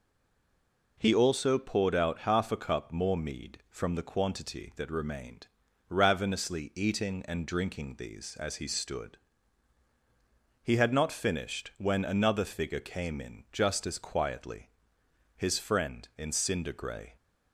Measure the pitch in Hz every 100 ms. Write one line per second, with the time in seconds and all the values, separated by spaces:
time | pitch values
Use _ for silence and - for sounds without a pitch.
0 | _ _ _ _ _ _ _ _ _ _
1 | 110 107 123 131 135 131 - 104 95 87
2 | 82 78 - 113 110 107 - 76 - 85
3 | 92 90 76 64 60 - _ - 90 85
4 | 80 98 98 95 76 67 - - 69 80
5 | 76 71 62 58 - _ _ _ _ 90
6 | 98 92 98 92 - 85 76 - 104 104
7 | 101 92 - 85 80 90 95 - 69 62
8 | 58 53 - - 76 - 69 - - 65
9 | 53 - _ _ _ _ _ _ _ _
10 | _ _ _ _ _ _ - 117 117 135
11 | 156 - 117 78 62 - - _ 95 98
12 | - 98 110 104 92 - 78 71 - 90
13 | 87 73 60 55 - - 101 - 92 -
14 | - 85 73 60 62 53 - _ _ _
15 | _ _ _ _ 92 - - 101 73 60
16 | - - 78 - - 90 78 65 64 55
17 | 53 - _ _ _